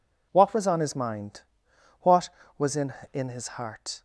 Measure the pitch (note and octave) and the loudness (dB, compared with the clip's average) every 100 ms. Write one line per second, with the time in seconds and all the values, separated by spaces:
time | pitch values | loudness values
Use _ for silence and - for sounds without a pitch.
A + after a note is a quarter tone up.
0 | _ _ _ F3 G3 A3+ F#3+ E3 D3 C#3 | _ _ _ 6 6 4 0 0 -2 -2
1 | A#2+ G#2+ G#2 - _ _ _ _ _ _ | -6 -6 -10 -16 _ _ _ _ _ _
2 | F3+ F3+ - _ - - C#3+ C#3+ C#3 - | 4 4 2 _ -20 -4 -2 -2 -4 -8
3 | - D3 C3 B2 - - A#2 G#2+ - - | -10 -8 -6 -8 -12 -10 -12 -12 -14 -12